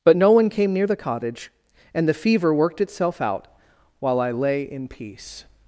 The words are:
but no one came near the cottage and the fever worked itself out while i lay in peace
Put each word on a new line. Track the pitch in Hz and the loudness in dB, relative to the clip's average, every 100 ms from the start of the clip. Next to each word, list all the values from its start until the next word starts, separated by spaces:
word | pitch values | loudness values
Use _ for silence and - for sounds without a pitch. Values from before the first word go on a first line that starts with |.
but | - | 6
no | 175 190 | 6 6
one | 226 220 | 6 4
came | 208 202 | 0 -2
near | 190 202 | 0 -2
the | 202 | -4
cottage | 139 117 120 120 - _ _ _ _ | -4 -6 -6 -8 -18 _ _ _ _
and | 175 160 | -2 0
the | |
fever | 151 220 220 165 | 0 0 2 2
worked | 151 165 165 | 2 0 -2
itself | 196 - 175 - | -6 -4 -6 -4
out | 117 98 _ _ _ _ _ _ | -6 -6 _ _ _ _ _ _
while | 135 127 | -4 -2
i | 123 | -2
lay | 120 139 143 | -2 -2 -4
in | 139 135 131 | -6 -12 -14
peace | - 110 95 - - _ _ | -14 -18 -16 -20 -20 _ _